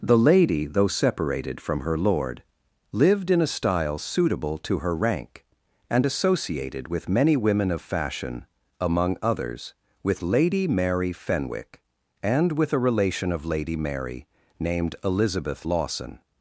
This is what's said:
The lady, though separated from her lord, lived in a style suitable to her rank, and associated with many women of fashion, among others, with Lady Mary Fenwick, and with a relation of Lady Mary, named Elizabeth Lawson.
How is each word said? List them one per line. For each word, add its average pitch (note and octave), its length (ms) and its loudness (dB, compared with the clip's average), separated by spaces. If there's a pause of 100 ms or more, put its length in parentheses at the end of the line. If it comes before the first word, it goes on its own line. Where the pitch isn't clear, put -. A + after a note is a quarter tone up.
The A#2+ 140 6
lady, A#2 480 4
though G2 220 2
separated C2+ 720 -2
from D2 200 -2
her D#2+ 160 -2
lord, D#2 440 0 (500)
lived F3+ 380 2
in F3+ 100 4
a D#3+ 80 2
style D#2+ 520 -2
suitable D#2+ 600 -2
to F#2 200 -2
her E2+ 160 -2
rank, E2+ 500 -4 (460)
and B2 160 2
associated C#2 840 -2
with E2 220 -4
many C#3 260 4
women G#2 340 2
of E2+ 120 -2
fashion, C#2 640 -4 (340)
among F2 420 0
others, B1 520 -4 (280)
with - 200 0
Lady D#3+ 460 2
Mary F#2 440 0
Fenwick, C2+ 720 -6 (420)
and D3+ 300 2
with D3 180 0
a C#3 80 2
relation G2+ 520 2
of D#2 140 -2
Lady D#2+ 300 -2
Mary, C2+ 500 -4 (320)
named E2+ 460 -2
Elizabeth F#2 640 0
Lawson. D#2+ 560 -4 (220)